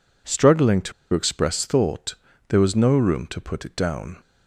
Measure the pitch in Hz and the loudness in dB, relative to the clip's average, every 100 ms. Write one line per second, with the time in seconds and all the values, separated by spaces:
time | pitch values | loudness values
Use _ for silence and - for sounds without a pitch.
0 | _ _ - - 139 160 127 95 - - | _ _ -10 4 4 6 2 2 -2 -16
1 | _ 87 - - 80 - - 135 92 - | _ -2 -2 -2 -4 -2 -2 0 0 -4
2 | - - _ _ _ 101 98 110 120 139 | -12 -16 _ _ _ 2 2 2 2 2
3 | 110 69 78 - - 78 - - 87 67 | 2 -2 -6 -12 -10 -10 -10 -6 -4 -4
4 | 57 92 _ _ | -12 -16 _ _